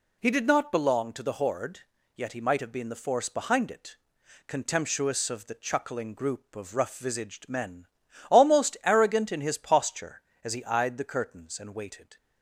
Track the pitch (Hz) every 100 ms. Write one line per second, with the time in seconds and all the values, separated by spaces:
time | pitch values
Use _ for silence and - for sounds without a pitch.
0 | _ _ 240 262 233 294 285 170 143 123
1 | 113 110 131 117 139 90 127 190 _ _
2 | _ - 117 120 117 139 117 127 117 113
3 | - 123 - 113 - 254 220 - - -
4 | _ _ _ - - 139 - 165 147 -
5 | 139 131 - 117 - 113 - 139 - 120
6 | 110 107 135 123 _ 107 95 113 120 -
7 | 127 117 107 - - 127 107 87 _ _
8 | _ - - 220 285 302 254 - 180 220
9 | 220 220 214 165 147 147 - 151 - -
10 | 82 - _ _ 117 117 113 117 123 123
11 | 139 135 113 90 80 - 104 104 101 -
12 | 90 - _ _